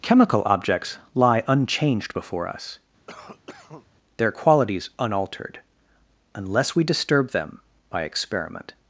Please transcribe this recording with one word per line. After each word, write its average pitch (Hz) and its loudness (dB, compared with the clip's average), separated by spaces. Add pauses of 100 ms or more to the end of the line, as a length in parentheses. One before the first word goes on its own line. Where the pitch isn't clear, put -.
Chemical 220 6
objects 95 0 (160)
lie 120 4
unchanged 135 0
before 87 -6
us, - -12 (1400)
their 113 2
qualities 120 2
unaltered, 98 -4 (760)
unless 101 -2
we 170 4
disturb 143 0
them 78 -6 (300)
by 87 -4
experiment. - -8 (160)